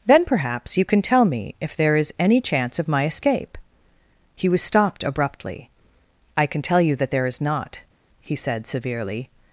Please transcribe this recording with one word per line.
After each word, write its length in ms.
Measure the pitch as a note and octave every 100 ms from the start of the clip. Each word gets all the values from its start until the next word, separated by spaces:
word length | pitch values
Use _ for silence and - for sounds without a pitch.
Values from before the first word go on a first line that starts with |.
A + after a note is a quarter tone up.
Then 200 | - D4+
perhaps 520 | F4 A3+ B2 A#2+ - -
you 80 |
can 160 | F#3+ G#3
tell 240 | - B3+
me 300 | A3 A#2+ G2 -
if 140 | D3+
there 200 | - D#3
is 180 | D3+ D3+ -
any 240 | F3+ B3+
chance 380 | - C#3 B2 -
of 80 | D#3+
my 180 | C#3+
escape." 520 | D3 - C#4+ B3+ - - - _ _ _ _ _ _
He 140 | - F#3
was 120 | F3
stopped 420 | - G#3+ G3+ -
abruptly. 680 | - C#3 C#3+ - - - - _ _ _ _ _ _
"I 120 | - D3+
can 140 | D3+
tell 200 | - F3+
you 140 | E3
that 160 | C3+ C3+
there 160 | C3+ B2+
is 160 | -
not," 400 | D3 D3+ - - - _ _ _
he 140 | -
said 320 | C#3+ - A2+ A2+
severely. 640 | C3 B2+ A#2 G2 G#2+ C3 _ _